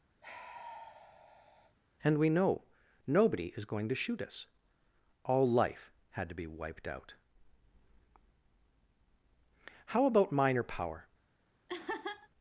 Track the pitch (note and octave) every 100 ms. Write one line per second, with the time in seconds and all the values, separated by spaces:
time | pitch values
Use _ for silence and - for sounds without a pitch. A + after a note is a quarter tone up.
0 | _ _ A#5 - - A#5 A#5 - - -
1 | - - - - - _ _ _ _ _
2 | D3 D3+ D#3 D#3+ F#3+ G2 _ _ _ _
3 | - D#3+ A3 G2 E2+ - G#2 G#2+ A2 C3
4 | - A#3 - - - _ _ _ _ _
5 | _ _ - C3 C3 A#2+ G2 - - _
6 | _ - E2+ E2+ D#2+ D#2+ D#2+ D#2+ - C2+
7 | - - _ _ - _ _ _ _ _
8 | _ _ _ _ _ _ _ _ _ _
9 | _ _ _ _ _ _ - - - A#3
10 | C4+ G#3+ F#3+ C#3 C3+ B2+ - - E2+ D#2+
11 | - _ _ _ _ _ _ F4 - -
12 | G#4 G#4 - _